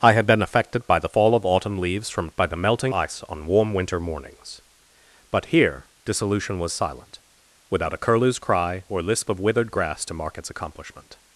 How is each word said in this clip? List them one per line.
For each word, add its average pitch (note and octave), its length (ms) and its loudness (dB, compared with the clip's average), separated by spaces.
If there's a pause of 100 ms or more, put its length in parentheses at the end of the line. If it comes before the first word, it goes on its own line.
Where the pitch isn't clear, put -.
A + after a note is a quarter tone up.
I A#2 100 10
had A2 120 4
been G#2+ 160 6
affected - 460 -2
by E2+ 100 4
the E2 120 -2
fall A2 260 4
of G2+ 100 0
autumn F#2+ 320 2
leaves F2+ 320 -2
from E2 260 -4
by F#2 100 2
the E2 100 -6
melting A2+ 380 0
ice F2 360 -4
on D2+ 200 -10
warm G#2+ 260 4
winter F#2 260 -2
mornings; D#2+ 640 -10 (720)
but - 160 -2
here E2+ 400 2 (180)
dissolution G2+ 540 -2
was E2+ 160 -4
silent, C#2+ 440 -8 (520)
without E2+ 240 -2
a - 20 -8
curlew's A#2+ 420 2
cry F2+ 480 -2
or F#2+ 140 -4
lisp G#2+ 300 -2
of F#2 100 -4
withered A2 300 0
grass E2 340 -4
to - 80 -12
mark D#2+ 240 -8
its - 140 -14
accomplishment. - 680 -14 (200)